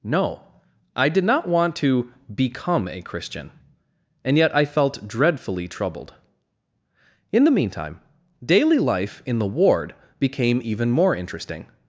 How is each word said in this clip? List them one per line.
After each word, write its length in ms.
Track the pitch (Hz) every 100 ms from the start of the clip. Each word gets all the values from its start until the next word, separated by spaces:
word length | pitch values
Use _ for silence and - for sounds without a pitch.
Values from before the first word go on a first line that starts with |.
No, 400 | 104 160 131 80 - _ _ _ _
I 140 | - 139
did 140 | 180
not 240 | 185 285 185
want 280 | 170 170 160
to 360 | 143 127 123 - -
"become 540 | 107 127 - - 165 90
a 140 | 87
Christian." 500 | 87 85 - 78 69 - _ _ _ _ _ _
And 140 | 127 147
yet 180 | 160
I 100 | 147
felt 420 | 143 - 139 - 104
dreadfully 600 | 113 156 147 - 92 87
troubled. 460 | - 95 78 - - _ _ _ _ _ _ _ _ _ _ _
In 120 | 214
the 80 | 294
meantime 500 | 240 104 - 78 82 _ _ _ _
daily 360 | 123 185 311 311
life 420 | 135 95 98 - -
in 140 | 117
the 60 | 101
ward 480 | 123 190 90 78 - _ _
became 440 | 135 135 120 123
even 280 | 117 107 120
more 240 | 127 185 92
interesting. 540 | 87 - - 80 - _